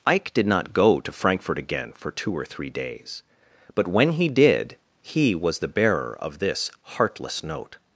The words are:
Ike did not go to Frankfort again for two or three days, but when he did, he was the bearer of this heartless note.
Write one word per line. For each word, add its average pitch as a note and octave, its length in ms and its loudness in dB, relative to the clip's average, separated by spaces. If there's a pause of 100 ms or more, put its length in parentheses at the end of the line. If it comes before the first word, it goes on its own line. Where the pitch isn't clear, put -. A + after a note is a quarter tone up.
Ike F3 280 0
did G#2+ 140 2
not G2 260 0
go G2 260 6
to - 120 -10
Frankfort F#2 460 0
again C2+ 400 -8
for - 140 -10
two - 240 -6
or C#2 100 -6
three C#2 240 -10
days, B1+ 540 -10 (520)
but G2 120 0
when A#2 260 4
he E3 160 0
did, A#2+ 460 4 (240)
he C3+ 360 0
was E2 240 -2
the E2+ 80 -4
bearer D2+ 520 0
of D2 200 -10
this - 320 -4 (120)
heartless - 600 -4
note. D2+ 340 -10 (180)